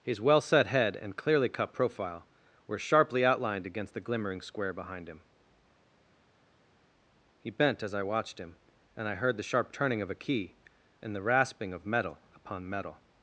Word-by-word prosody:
His 115 -4 -4
well 150 +5 +7
set - - +6
head 125 -7 +2
and 100 -3 -10
clearly 150 -2 +3
cut - - -4
profile 85 -1 -3 0.4
were - - -6
sharply 150 -5 +5
outlined 105 -7 +2
against 100 +2 -8
the - - -7
glimmering 105 -6 -4
square 95 0 -5
behind 90 -1 -11
him. 80 -2 -15 2.2
He - - -9
bent 145 -7 +2
as 105 -2 -6
I 100 - -1
watched 110 +2 -3
him, 85 -2 -14 0.4
and 110 -1 -5
I 105 - -2
heard 125 +1 0
the 105 - -5
sharp - - 0
turning 125 -7 0
of 100 - -6
a - - -5
key 115 - -3 0.5
and 110 -2 -8
the 95 - -6
rasping 125 -3 +2
of 90 +1 -11
metal 115 +2 -1 0.2
upon 90 0 -11
metal. 100 -1 -7
105 Hz, 175 wpm, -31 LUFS, 95-125 Hz, 2.2 s, well